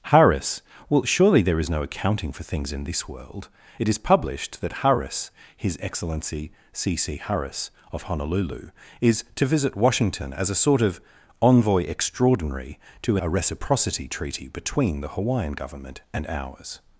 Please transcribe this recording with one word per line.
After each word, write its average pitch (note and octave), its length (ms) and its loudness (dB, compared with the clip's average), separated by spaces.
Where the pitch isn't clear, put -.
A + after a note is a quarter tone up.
HARRIS A#2+ 560 6
Well, D3 140 2
surely, F#3 380 6
there E2+ 180 2
is D2+ 100 -2
no D#2 140 -2
accounting F2 480 -2
for - 120 -12
things D2 300 -4
in C#2 120 -6
this - 220 -6
world. B1+ 420 -14
It G#2+ 100 2
is G#2+ 100 0
published F#2+ 640 0
that - 200 -6
Harris, G2+ 500 0
His F2 260 -2
Excellency D#2 680 -6
C - 220 -2
C D2+ 260 -6
Harris, D#2 500 -4
of - 120 -8
Honolulu, D2+ 680 -4
is A#2 240 2
to C#3 100 0
visit C#3 300 0
Washington G2+ 580 0
as F#2 160 -2
a G2 60 -4
sort C#3 260 4
of G2 200 2
Envoy G#2+ 420 6
Extraordinary D#2+ 960 -2
to G#2+ 180 0
a E2+ 100 0
Reciprocity E2+ 800 0
treaty C#2 400 -8
between F2 540 -2
the D2 80 -8
Hawaiian G2+ 440 -2
Government C2+ 480 -10
and D2+ 160 -6
ours. C#2 540 -10